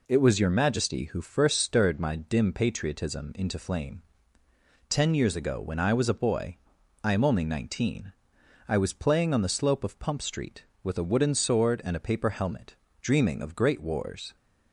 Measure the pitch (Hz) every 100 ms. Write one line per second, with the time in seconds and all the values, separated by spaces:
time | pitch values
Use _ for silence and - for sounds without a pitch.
0 | - 131 127 101 95 95 143 107 - 69
1 | 80 90 - - 147 - - 120 98 78
2 | 80 80 80 113 104 - 117 - 78 73
3 | 80 71 73 - 92 95 - 90 71 87
4 | _ _ _ _ _ _ _ _ _ -
5 | 156 156 117 85 73 62 52 80 92 117
6 | 120 104 117 73 - - _ _ _ _
7 | 107 101 143 104 80 78 58 - 117 -
8 | 98 _ _ _ _ _ - 107 95 -
9 | - 156 170 135 92 - 143 139 - -
10 | - 147 - - 60 - _ _ 95 90
11 | 85 123 147 139 - 117 117 120 - 85
12 | - 113 110 - 95 76 - _ _ _
13 | - 151 110 65 78 - 127 143 80 73
14 | 50 50 - _ _ _ _